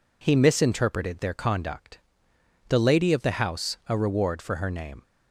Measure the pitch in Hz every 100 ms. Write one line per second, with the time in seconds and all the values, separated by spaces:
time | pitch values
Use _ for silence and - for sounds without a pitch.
0 | _ _ - 139 139 - 143 - 120 98
1 | 90 87 95 - 120 98 82 - _ -
2 | _ _ _ _ _ _ _ 127 117 160
3 | 175 147 131 - 107 82 - - - 110
4 | 107 101 95 85 - 90 95 87 78 69
5 | _ _ _